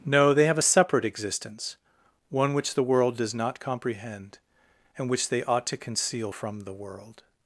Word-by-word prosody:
No, 140 0 +6
they 150 +1 +6
have 160 0 +2
a 155 - +2
separate 180 -9 +5
existence, 105 +1 -6 0.5
one 140 +1 +1
which 145 - -1
the 135 - +1
world 125 -1 +2
does 115 -2 -3
not 120 +3 -4
comprehend, 115 -6 -8 0.6
and 130 -2 -5
which 125 - 0
they 120 0 -1
ought 120 0 0
to - - -3
conceal 115 -2 -3
from 105 +1 -9
the 95 -1 -13
world. 100 +2 -16
120 Hz, 175 wpm, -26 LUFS, 105-135 Hz, 0.6 s, No